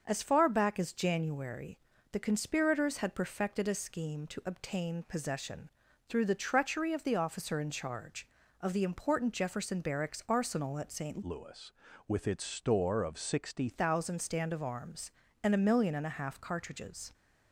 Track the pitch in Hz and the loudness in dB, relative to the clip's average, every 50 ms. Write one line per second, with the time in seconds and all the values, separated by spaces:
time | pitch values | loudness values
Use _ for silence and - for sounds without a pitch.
0 | _ - 214 - - - 277 302 330 311 208 220 208 208 - - 175 - - - | _ -2 -2 -2 2 4 6 8 8 8 6 4 4 4 2 0 -2 -2 -2 0
1 | - 180 170 165 160 156 151 139 135 127 117 131 143 160 185 _ _ _ _ _ | 2 2 2 2 0 0 -2 -4 -4 -6 -6 -8 -8 -12 -12 _ _ _ _ _
2 | _ _ - 202 - - 214 208 - - - 311 311 311 311 294 294 294 277 - | _ _ -6 -2 2 2 0 0 0 0 2 4 6 6 4 4 2 0 0 0
3 | - 190 - - 185 - - - 208 202 - - 202 208 196 - - - - 170 | -2 -2 0 -2 -4 -4 0 -2 -2 -2 0 -2 0 0 -2 -2 -4 -8 -6 -6
4 | 160 156 151 147 151 151 - - - 190 180 - - - - 185 170 170 170 170 | -4 -4 -4 -6 -6 -8 -10 -8 -6 -8 -8 -8 -10 -4 -4 -2 -2 -2 -4 -6
5 | 160 - - 160 143 151 135 135 - - - - 135 151 _ _ _ _ _ _ | -6 -6 -6 -4 -2 -2 -4 -4 -4 -10 -10 -12 -12 -16 _ _ _ _ _ _
6 | _ _ - 233 226 190 190 - - - - 262 285 - - 311 320 330 320 302 | _ _ 0 2 4 4 2 0 0 4 4 4 4 4 -2 -2 0 0 -2 0
7 | - 269 233 180 165 156 - - - - 165 151 147 151 - - - 131 123 113 | 0 2 2 2 2 0 -2 -6 -4 -2 0 0 0 -2 -4 -4 -4 -4 -6 -6
8 | - - - - - _ _ _ _ _ _ _ - 190 180 208 190 180 175 - | -8 -10 -14 -14 -16 _ _ _ _ _ _ _ -4 0 2 2 2 2 0 -2
9 | - - 294 208 240 240 - - 190 180 - 208 - - 196 180 165 160 139 143 | 2 2 2 2 2 0 0 0 -2 0 0 -4 -4 -2 -4 -2 -2 -2 -2 -2
10 | 151 151 - - - - 226 240 240 - - 165 143 135 139 147 147 - - - | -2 -4 -6 -12 -2 0 2 2 2 0 -2 -2 -2 -2 -4 -6 -6 -8 -6 -8
11 | 156 151 139 - - 90 82 - - - - - - - _ _ - - - - | -6 -6 -6 -6 -6 -6 -6 -6 -8 -14 -16 -16 -18 -20 _ _ -20 -20 -20 -20
12 | - - 104 98 - - 95 - - - - - _ 131 113 101 90 90 104 113 | -4 -2 -2 2 2 0 0 0 -4 -8 -8 -4 _ 4 4 6 6 4 2 2
13 | 92 80 82 - - - - 143 - - - - 131 117 - - 180 165 160 170 | 0 -2 -4 -6 -4 -2 -2 -2 -2 -4 -4 -2 -2 -2 0 0 2 2 2 2
14 | 165 - 175 170 - - - 165 165 160 170 156 151 127 120 120 - 180 - - | 0 -2 -4 -4 -4 -2 -2 -2 0 -2 -2 -2 -4 -4 -4 -6 -8 -10 -12 -12
15 | - - _ _ _ _ _ _ - 208 208 196 196 208 226 247 226 175 151 147 | -14 -14 _ _ _ _ _ _ 2 4 4 6 6 6 6 6 6 4 2 0
16 | 147 156 - - 143 135 - - - - 175 170 - - 147 - - - - - | -2 -4 -4 -4 -6 -6 -6 -8 -6 -6 -6 -6 -4 -8 -12 -10 -12 -12 -12 -12
17 | - - - _ _ _ _ _ _ _ | -14 -14 -16 _ _ _ _ _ _ _